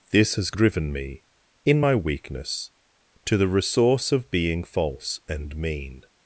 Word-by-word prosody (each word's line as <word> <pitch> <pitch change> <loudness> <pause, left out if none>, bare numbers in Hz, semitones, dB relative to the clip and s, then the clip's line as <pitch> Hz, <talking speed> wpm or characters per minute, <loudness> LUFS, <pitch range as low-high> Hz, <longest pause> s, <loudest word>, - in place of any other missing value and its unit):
This 105 +2 +5
has 100 -5 -1
driven 100 -8 +2
me, 70 -1 -8 0.4
in 145 +1 +5
my 140 -2 +4
weakness, 80 - -4 0.5
to 110 - +2
the 100 -1 +4
resource 120 +8 +3
of 135 -1 0
being 85 -1 0
false - - -3
and 75 0 -8
mean. 70 -5 -7
90 Hz, 145 wpm, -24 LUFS, 75-115 Hz, 0.5 s, This